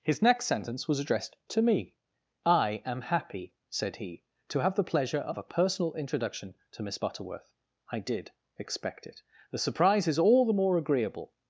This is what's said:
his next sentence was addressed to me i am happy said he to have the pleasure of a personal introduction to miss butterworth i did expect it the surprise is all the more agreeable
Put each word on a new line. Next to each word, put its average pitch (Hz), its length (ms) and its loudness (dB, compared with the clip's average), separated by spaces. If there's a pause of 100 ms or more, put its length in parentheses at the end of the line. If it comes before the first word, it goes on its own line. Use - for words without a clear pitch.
his 147 180 0
next 240 260 4
sentence 117 400 -2
was 143 120 2
addressed 120 380 -2 (100)
to - 140 2
me 202 340 2 (500)
i 117 400 2
am 127 160 -4
happy 101 500 -4 (180)
said - 260 -4
he 87 260 -10 (260)
to 139 120 -2
have 180 160 0
the 190 80 2
pleasure 143 360 0
of - 180 -6
a 101 60 -8
personal 175 500 0
introduction 120 600 -4 (180)
to - 100 -10
miss 104 160 -6
butterworth 92 580 -6 (360)
i 117 100 -4
did 104 320 -4 (260)
expect - 480 -8
it - 160 -18 (300)
the 123 60 -6
surprise 180 500 2
is 147 120 0
all 240 240 6
the 226 80 2
more 190 240 2
agreeable 127 560 0 (180)